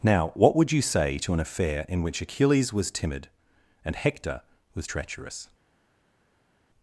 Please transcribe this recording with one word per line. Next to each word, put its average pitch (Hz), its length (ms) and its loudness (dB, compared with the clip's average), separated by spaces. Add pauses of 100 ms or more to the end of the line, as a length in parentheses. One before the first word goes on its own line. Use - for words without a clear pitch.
Now, 90 300 4
what - 220 6
would 156 160 4
you 151 100 2
say 73 380 0
to - 140 -2
an 82 60 2
affair 76 480 -2
in 90 140 -2
which 82 200 -4
Achilles 135 520 2
was 101 180 -2
timid 69 380 -6 (560)
and 82 100 -4
Hector 82 460 -4 (320)
was - 140 -8
treacherous?" - 640 -10 (1300)